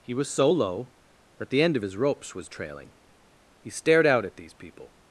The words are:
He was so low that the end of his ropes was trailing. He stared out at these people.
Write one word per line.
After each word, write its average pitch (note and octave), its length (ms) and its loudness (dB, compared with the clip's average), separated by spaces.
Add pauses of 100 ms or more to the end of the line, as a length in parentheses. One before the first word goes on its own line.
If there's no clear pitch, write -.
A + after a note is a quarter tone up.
He B2 120 -10
was C3+ 160 -4
so C#3+ 220 4
low A#2+ 400 0 (480)
that - 120 -12
the C3+ 120 2
end D#3+ 160 2
of G#2 60 0
his G2 160 -6
ropes C3 380 -2
was F2+ 140 -12
trailing. D2 440 -12 (680)
He A#2+ 100 -16
stared D#3+ 380 4
out B2 180 4
at F2+ 120 -12
these E2 160 -18
people. - 400 -20 (180)